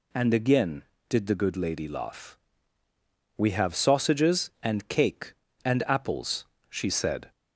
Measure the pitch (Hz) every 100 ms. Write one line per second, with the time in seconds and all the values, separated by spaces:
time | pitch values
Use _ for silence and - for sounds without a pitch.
0 | _ 123 120 113 113 139 92 71 _ _
1 | _ 120 101 95 98 87 87 80 76 69
2 | 57 - - - _ _ _ _ _ _
3 | _ _ _ - 107 95 92 - - 139
4 | - 143 156 180 - _ 113 107 - -
5 | 120 - - _ _ _ 131 127 - 135
6 | 135 71 - - - _ _ - 98 -
7 | 87 65 - _ _